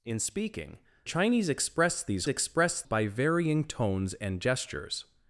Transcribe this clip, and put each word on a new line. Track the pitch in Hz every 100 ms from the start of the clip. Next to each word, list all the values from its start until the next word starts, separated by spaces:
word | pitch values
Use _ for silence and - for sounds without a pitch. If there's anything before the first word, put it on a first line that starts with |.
In | 117 113
speaking, | - 196 214 - 73 - _ _
Chinese | - 165 208 240 180
express | 131 - - 170 -
these | - 98 147
express | 131 - 160 170 -
by | - 110 107
varying | 104 147 170 160 156
tones | 151 - 110 95 95 -
and | 101 92
gestures. | 123 127 - 69 - - - _